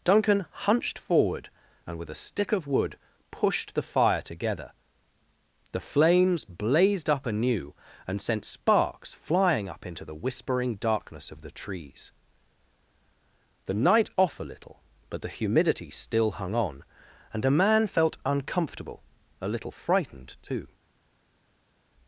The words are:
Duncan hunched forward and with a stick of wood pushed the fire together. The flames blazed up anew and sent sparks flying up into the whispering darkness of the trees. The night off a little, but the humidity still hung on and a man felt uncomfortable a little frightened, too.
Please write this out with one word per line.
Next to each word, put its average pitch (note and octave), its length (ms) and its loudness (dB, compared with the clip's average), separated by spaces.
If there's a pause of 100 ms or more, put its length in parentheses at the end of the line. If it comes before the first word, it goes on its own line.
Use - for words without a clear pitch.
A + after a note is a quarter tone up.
Duncan G3+ 480 4
hunched - 460 0
forward F#2 520 2 (360)
and E2+ 120 -6
with E2 120 -8
a - 120 -8
stick - 300 -4
of E3+ 160 -2
wood A#2 280 0 (360)
pushed - 440 -2
the D3 60 0
fire G#2 400 2
together. E2 500 -6 (1000)
The G2 100 -2
flames F3+ 640 4
blazed D#3 640 2
up C3+ 180 0
anew G#2+ 480 0 (340)
and F#2+ 140 -4
sent A2 240 -2
sparks - 680 0
flying D#3+ 540 0
up - 180 -10
into E2 200 -8
the D#2 100 -8
whispering B2 600 -2
darkness G2+ 560 -4
of D2+ 100 -14
the D2+ 100 -12
trees. - 600 -10 (1500)
The G2 80 -2
night F#3+ 440 4
off F#3 220 0
a E2+ 40 -6
little, - 380 -14 (280)
but - 120 -6
the F#2 60 -6
humidity A2+ 600 0
still A2 420 0
hung F#2+ 220 -6
on D#2+ 280 -2 (500)
and G#2+ 120 -4
a C3 60 2
man G#3+ 360 4
felt D#3+ 400 0
uncomfortable C#3 760 -4 (380)
a F#2 80 -4
little A2 240 -4
frightened, D3 680 -2
too. A2+ 260 -6 (1400)